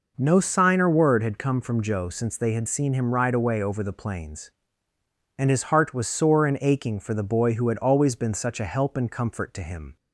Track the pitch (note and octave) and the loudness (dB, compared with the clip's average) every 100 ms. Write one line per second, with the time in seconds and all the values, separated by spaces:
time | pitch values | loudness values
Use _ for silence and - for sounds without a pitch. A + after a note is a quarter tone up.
0 | _ - C3+ F#3 - - F#3 F#3 F3+ D#3+ | _ -2 4 4 4 2 4 4 4 4
1 | D#3 A#2 A2+ G#2 C#3 B2+ - A#2 G#2+ G2+ | 4 4 0 -4 -2 -2 0 -2 0 -2
2 | F2+ - A2+ - A#2 A2+ A2+ - C#3+ C3 | -4 -4 -6 -2 -2 -2 -4 -2 -2 0
3 | B2 B2 B2+ B2 A#2 A2+ G2+ G2+ G2 - | 0 0 2 2 0 0 -2 -2 -6 -6
4 | G#2+ F#2 D#2 D#2 - _ _ _ _ _ | -8 -8 -10 -14 -18 _ _ _ _ _
5 | _ _ _ - C3+ C3 - D#3 D#3 B2+ | _ _ _ -2 0 2 2 2 2 -2
6 | A2+ - D#3 D#3 D3 C#3 C#3 C#3 A#2+ G#2 | -6 0 2 4 2 0 0 0 -2 -6
7 | - G#2+ G2+ A2+ A#2+ A2+ A#2+ A2+ B2 C#3 | -4 -4 0 0 2 0 -2 0 2 4
8 | D3 A#2 A2+ G#2 A#2+ - G2 B2+ C#3 C3+ | 2 0 -4 -4 -6 -6 -6 -2 -2 -2
9 | A#2+ - A#2+ - G2 - D#2+ F2 C#2+ - | -4 -4 -6 -4 -8 -8 -10 -10 -12 -18
10 | _ | _